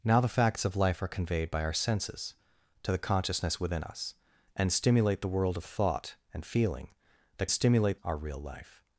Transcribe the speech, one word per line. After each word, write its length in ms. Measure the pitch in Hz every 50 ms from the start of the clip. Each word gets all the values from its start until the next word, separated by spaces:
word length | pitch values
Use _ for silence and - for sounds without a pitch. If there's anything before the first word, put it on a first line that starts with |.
| -
Now 160 | 113 110 123
the 80 | 123
facts 380 | 120 - - 120 113 - - -
of 100 | 98 90
life 260 | 98 98 92 90 -
are 60 | 95
conveyed 440 | 90 - 101 87 80 87 80 80 82
by 120 | - 78 78
our 100 | 80 80
senses 600 | - - - 110 98 - - - - - - - _ _ _ _ _ _ _ _ _ -
to 80 | -
the 60 | 92
consciousness 600 | 92 - - 104 95 92 - 90 - - 85 - -
within 240 | 90 82 87 80 76
us, 320 | - - - - - - _ _ _ _ _ _ _ _
and 180 | - 98 92 -
stimulate 480 | - - 123 120 120 107 104 98 -
the 60 | -
world 300 | 95 92 95 95 92 87
of 60 | 87 -
thought 520 | - - - 104 90 76 - - - - _ _ _ -
and 120 | 85 -
feeling 440 | - - 117 117 98 69 64 - - _ _ _ _ _ _ _ _ _
that 120 | - 98 -
stimulate 480 | - - - 123 120 113 104 101 95 _ _
our 120 | 90 80
real 240 | 73 76 76 71 69
life. 440 | 71 69 69 76 - - - - _ _ _